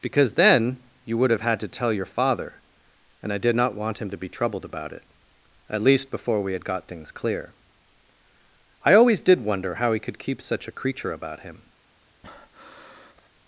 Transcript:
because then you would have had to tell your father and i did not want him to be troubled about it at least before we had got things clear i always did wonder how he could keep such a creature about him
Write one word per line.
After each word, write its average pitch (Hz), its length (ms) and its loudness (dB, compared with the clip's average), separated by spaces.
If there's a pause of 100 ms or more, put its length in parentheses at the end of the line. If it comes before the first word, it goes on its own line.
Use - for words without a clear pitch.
because 127 320 2
then 131 460 4 (260)
you 113 120 -2
would 123 120 2
have 110 120 2
had 113 180 0
to 104 80 -4
tell 117 260 -4
your 95 120 -2
father 113 560 -4 (600)
and 104 100 -6
i 101 60 -4
did 113 180 2
not 120 200 0
want 107 260 -6
him 104 80 -6
to 95 80 -8
be 90 120 -10
troubled 110 360 -4
about 78 260 -10
it 85 120 -16 (680)
at 107 140 -2
least 135 280 2
before 110 300 -2
we 98 120 -4
had 87 120 -8
got 92 220 -6
things 80 240 -12
clear 95 420 -6 (1300)
i 147 100 6
always 226 280 6
did 165 200 6
wonder 95 340 -2
how 120 160 0
he 110 80 0
could - 180 -8
keep 131 240 -6
such - 260 -6
a - 100 -16
creature 127 340 -4
about 78 300 -10
him 82 220 -16 (1800)